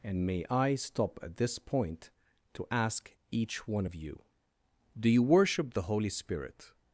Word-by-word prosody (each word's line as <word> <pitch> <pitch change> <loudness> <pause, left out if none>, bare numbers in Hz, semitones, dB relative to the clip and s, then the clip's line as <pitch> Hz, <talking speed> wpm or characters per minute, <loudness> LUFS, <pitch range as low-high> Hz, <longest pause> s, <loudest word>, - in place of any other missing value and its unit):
And 95 -5 -2
may 90 -2 -2
I 130 +2 +3
stop 135 - -3
at 85 +1 -13
this 120 -1 -1
point 105 -12 -3 0.4
to - - -8
ask 115 -1 -1 0.2
each 115 0 -3
one 105 -3 -1
of 90 -2 -5
you, 80 -3 -12 0.8
"Do 115 +1 +3
you 120 +1 +7
worship 170 -2 +5
the - - -1
Holy 105 -1 -1
Spirit?" - - -7
110 Hz, 165 wpm, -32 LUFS, 95-125 Hz, 0.8 s, you